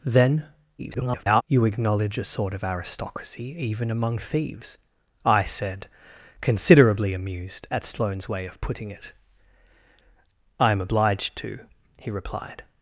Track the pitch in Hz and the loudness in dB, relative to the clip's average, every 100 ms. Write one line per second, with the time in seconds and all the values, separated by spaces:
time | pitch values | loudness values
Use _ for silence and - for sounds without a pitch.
0 | 135 120 127 156 - _ _ - - 123 | 4 6 6 2 -2 _ _ -14 -8 -6
1 | 127 123 - 107 - 131 113 107 113 104 | -4 -4 2 2 4 4 4 2 0 2
2 | 104 110 - - 98 95 92 90 - - | 0 -2 -4 -4 -4 -4 -6 -6 -6 -8
3 | 92 - - - 123 170 123 107 117 113 | -10 -10 -12 -10 -10 -6 -4 -2 -2 -2
4 | 117 117 - 156 156 104 - - _ _ | -2 -2 -2 -4 -4 -8 -12 -12 _ _
5 | _ _ - 107 98 - 101 95 - _ | _ _ 2 2 2 -2 -2 -8 -14 _
6 | - - - - - 107 - 156 117 104 | -20 -20 -20 -4 0 2 8 8 8 4
7 | 101 92 95 90 92 - - 120 - - | -2 -4 -6 -8 -10 -12 -6 -4 -4 -2
8 | 107 95 95 98 92 - - 117 104 98 | -4 -4 -6 -8 -8 -8 -6 -6 -8 -14
9 | - - _ _ _ _ _ _ _ _ | -18 -20 _ _ _ _ _ _ _ _
10 | _ _ _ _ _ - 120 101 92 110 | _ _ _ _ _ 0 2 2 0 2
11 | 107 101 - - 107 101 - _ _ - | 2 2 -4 -8 -12 -12 -16 _ _ -12
12 | - 101 - 104 - - - _ | -8 -8 -8 -10 -10 -16 -20 _